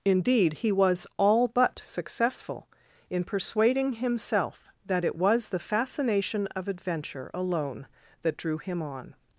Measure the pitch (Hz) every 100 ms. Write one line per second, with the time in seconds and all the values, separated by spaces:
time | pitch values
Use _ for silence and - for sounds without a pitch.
0 | 202 190 233 254 170 156 226 196 190 180
1 | - - 196 226 247 247 254 - - -
2 | 165 - 240 - - 123 - _ _ _
3 | _ 180 180 196 - 214 226 262 269 220
4 | 240 240 - 214 135 - _ _ - 180
5 | 170 - 190 233 - 175 - 214 262 -
6 | 262 202 - 208 202 190 185 180 - 160
7 | 143 139 131 180 185 175 143 123 135 _
8 | _ _ 165 156 165 156 185 175 151 135
9 | 117 - _